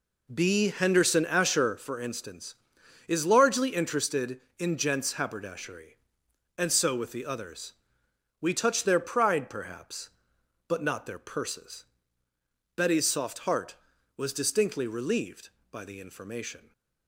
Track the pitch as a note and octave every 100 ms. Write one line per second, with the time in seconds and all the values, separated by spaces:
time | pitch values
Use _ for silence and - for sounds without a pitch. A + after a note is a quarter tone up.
0 | _ _ _ A#2+ F3+ G3+ G#3 - F#3 F3+
1 | E3 E3 D#3 E3+ F3+ D#3 A#2+ F#2+ - B2
2 | A#2+ A#2 G#2+ F2+ - - _ _ - -
3 | - E3+ D#3 A3+ C4+ B3+ C4 F3+ E3 D3+
4 | - C#3+ B2 B2+ _ - F3 D3+ D3 C#3
5 | B2+ - C3 A2 G2 F2+ - F2 D#2+ _
6 | _ _ _ _ _ - F3 - D#3+ B2
7 | A2 A#2+ D3 B2+ F#2 D#2+ - _ _ _
8 | _ _ _ _ D#3+ F3 A#3 A3+ - F3+
9 | F3 A#3+ A3 E3 B2+ A2 F#2 E2+ - -
10 | - _ _ _ _ _ _ E3+ D3 A#2+
11 | - F#2 - D3+ A#2 - - - _ _
12 | _ _ _ _ _ _ _ - F3 D#3+
13 | - D3+ B2 - - C#3 F#2 - _ _
14 | _ - C3+ - C#3 G#3 G#3 C#3+ A#2+ A2+
15 | C3+ A3+ G2 - - _ _ A2+ G2 G2
16 | F#2+ - G2 A#2 G#2+ - - _ _ _